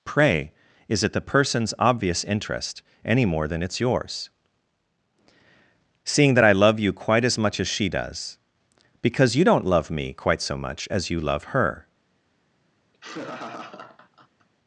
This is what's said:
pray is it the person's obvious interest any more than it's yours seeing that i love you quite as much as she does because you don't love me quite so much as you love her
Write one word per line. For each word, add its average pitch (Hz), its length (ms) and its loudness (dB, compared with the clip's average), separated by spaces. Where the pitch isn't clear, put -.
pray 87 460 2
is 104 140 0
it 98 100 0
the 107 80 -2
person's 135 560 0
obvious 107 460 0
interest - 580 -4
any 123 200 2
more 80 220 0
than 82 140 -4
it's 90 180 -6
yours - 500 -4
seeing 143 300 4
that 120 120 6
i 107 100 8
love 107 260 6
you 101 140 2
quite 113 320 2
as 120 120 0
much 107 220 -2
as 95 80 -2
she 101 220 -2
does 65 480 -8
because 123 340 2
you 147 100 4
don't 165 220 2
love 85 240 2
me 69 220 -6
quite - 280 0
so - 160 -6
much 67 320 -8
as 92 220 -4
you 85 80 -2
love 73 260 -2
her 101 340 -2